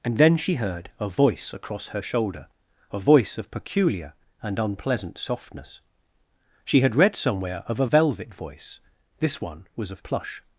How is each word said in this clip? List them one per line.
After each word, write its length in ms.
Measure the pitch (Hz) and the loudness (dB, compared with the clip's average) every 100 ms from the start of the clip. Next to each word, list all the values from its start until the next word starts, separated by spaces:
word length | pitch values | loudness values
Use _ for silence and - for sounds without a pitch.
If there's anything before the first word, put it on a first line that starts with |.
And 140 | 120 113 | -2 4
then 200 | 156 165 | 6 6
she 180 | - | 0
heard 340 | 143 107 87 - _ | -2 -2 -6 -12 _
a 100 | 104 | -4
voice 440 | 110 139 90 - | 4 4 4 -10
across 360 | - - 101 - | -10 -10 -10 -6
her 120 | 104 | -8
shoulder, 460 | - 120 107 82 69 _ _ _ _ | -2 -2 -2 -6 -14 _ _ _ _
a 80 | 101 | -2
voice 380 | 98 147 107 - | 6 6 6 -6
of 140 | - | -10
peculiar 640 | 110 - 196 185 95 76 _ _ _ | -10 -4 0 2 0 -8 _ _ _
and 160 | 107 98 | -6 -2
unpleasant 600 | 107 98 135 123 90 - | -2 -2 -2 -2 -4 -10
softness. 640 | - 123 - - - - _ _ _ _ _ _ _ _ | -6 -6 -8 -16 -16 -20 _ _ _ _ _ _ _ _
She 160 | - 135 | 2 4
had 160 | 127 113 | 4 4
read 200 | 202 - | 4 2
somewhere 480 | 131 95 92 90 - | -2 0 -4 -6 -4
of 140 | 113 | -2
a 60 | |
velvet 520 | 127 151 160 98 - | 4 4 4 0 -10
voice. 460 | - 80 71 - - _ _ _ _ | -12 -12 -12 -14 -14 _ _ _ _
This 220 | 156 - | -4 -2
one 260 | 90 78 - | -8 -8 -14
was 160 | - 98 | -8 -8
of 140 | 95 | -8
plush. 400 | - - - - _ | -4 -4 -4 -14 _